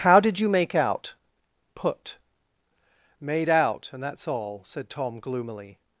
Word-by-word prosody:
"How 180 +1 +11
did 210 -2 +1
you 215 -1 +3
make 180 -4 +3
out?" - - +1 0.6
put. - - -4 1.0
"Made 155 +3 -1
out, 160 -1 +3
and 130 - -11
that's 140 +1 -7
all," 105 -4 -5
said 140 +7 -10
Tom 125 -5 -5
gloomily. 110 -5 -8
140 Hz, 140 wpm, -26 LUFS, 115-170 Hz, 1.0 s, How